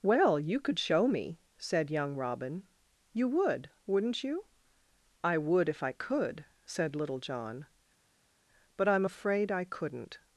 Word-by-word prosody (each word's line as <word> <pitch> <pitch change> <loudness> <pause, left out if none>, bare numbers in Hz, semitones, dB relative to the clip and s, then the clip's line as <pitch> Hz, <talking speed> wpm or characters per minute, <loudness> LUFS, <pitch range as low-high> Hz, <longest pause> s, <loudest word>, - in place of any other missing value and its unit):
"Well, 195 -7 +6
you 175 - 0
could 285 0 -1
show 240 - +4
me," 215 -10 -1 0.2
said 160 -4 0
young 145 -2 -1
Robin. 130 +7 -5 0.5
"You 245 +3 +2
would, 340 +9 +1 0.2
wouldn't 225 +5 +1
you?" 320 +10 -4 0.8
"I 170 -1 +4
would 170 +3 +4
if 155 -2 -2
I 130 - 0
could," 255 - -3 0.2
said 160 -4 -2
Little 150 -3 -3
John; 125 +1 -7 1.1
"but 195 - +2
I'm 195 -1 +5
afraid 200 +2 0
I 180 -2 0
couldn't." 145 -9 -8
175 Hz, 145 wpm, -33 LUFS, 145-210 Hz, 1.1 s, Well